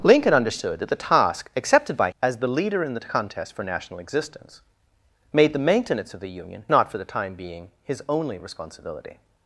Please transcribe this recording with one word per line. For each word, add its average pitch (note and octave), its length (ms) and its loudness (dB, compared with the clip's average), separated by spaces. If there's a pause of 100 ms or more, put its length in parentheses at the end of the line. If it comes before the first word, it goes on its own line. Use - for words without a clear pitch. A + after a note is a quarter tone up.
Lincoln A#3 300 6
understood G#2+ 460 0
that - 100 -6
the D3+ 60 2
task A2+ 600 2
accepted A3+ 400 2
by G2+ 140 2 (120)
as B2+ 180 0
the B2 100 0
leader F3+ 340 -2
in C3+ 120 -4
the A2+ 60 -4
contest G2+ 540 -4
for G#2+ 80 -8
national F2+ 380 -6
existence - 640 -8 (680)
made D3+ 200 6
the C#3 80 -2
maintenance E3 520 0
of G2 60 -14
the F#2+ 100 -10
Union F2+ 400 -12
not C3 240 4
for G#2+ 60 -6
the F#2+ 80 -6
time G2 280 -6
being F2 340 -12 (140)
his C3+ 260 -6
only D3 320 -2
responsibility. D#2+ 800 -12 (260)